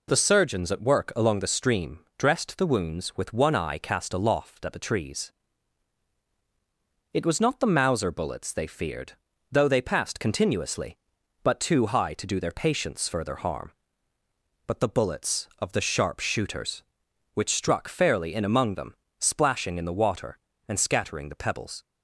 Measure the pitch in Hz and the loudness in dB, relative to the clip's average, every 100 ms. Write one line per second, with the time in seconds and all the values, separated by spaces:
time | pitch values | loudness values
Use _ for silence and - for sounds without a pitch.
0 | - 135 - 202 165 95 87 98 117 135 | 2 0 6 4 4 0 -2 -2 2 2
1 | - - 113 104 92 - 127 107 76 78 | 2 2 2 2 -2 0 2 0 -2 -12
2 | _ - 135 165 - - 190 117 82 82 | _ 0 2 2 -4 -4 2 2 0 -4
3 | - - 92 110 147 127 80 76 - 92 | -6 -6 -4 2 4 4 -2 -6 -4 -4
4 | - 92 110 87 - _ 85 - - 107 | -2 0 0 0 -4 _ -10 -10 -4 -4
5 | 69 - - _ _ _ _ _ _ _ | -4 -10 -12 _ _ _ _ _ _ _
6 | _ _ _ _ _ _ _ _ _ _ | _ _ _ _ _ _ _ _ _ _
7 | _ 165 165 156 226 - 240 156 131 120 | _ -2 0 2 2 2 4 4 4 2
8 | 98 78 76 62 - - 80 - 80 60 | 0 -2 -6 -6 -6 -6 -6 -6 -6 -6
9 | 65 - _ _ _ 139 143 131 - 180 | -12 -18 _ _ _ 2 4 2 2 -2
10 | 101 - 113 - 214 101 73 - 62 - | -2 -2 -2 2 2 2 -4 -8 -8 -12
11 | _ _ _ _ 131 123 - 151 107 120 | _ _ _ _ 0 0 2 2 4 2
12 | 85 78 98 92 85 - 160 147 - - | 0 -6 -4 -2 -2 -2 -2 0 -6 -6
13 | - 85 76 67 87 73 - _ _ _ | -4 -4 -4 -4 -4 -4 -10 _ _ _
14 | _ _ _ _ _ _ - - 117 123 | _ _ _ _ _ _ -8 -2 0 2
15 | 101 73 - - - _ 98 104 - - | 0 -2 -4 -4 -6 _ -4 -2 -2 0
16 | 92 - - - 98 65 55 - _ _ | 0 0 -4 -2 -4 -4 -8 -10 _ _
17 | _ _ _ - 107 - - 117 - - | _ _ _ -4 -2 0 2 0 0 2
18 | 180 104 82 98 101 123 120 85 62 - | 4 4 0 -2 2 2 2 -2 -10 -14
19 | _ _ - - 147 123 98 87 85 90 | _ _ -2 2 2 2 -4 -4 -4 2
20 | 110 87 - - _ _ - 101 - 127 | 2 0 -10 -14 _ _ -6 -2 2 0
21 | - 78 71 71 113 - - - _ _ | 0 -8 -10 -6 -4 -4 -8 -14 _ _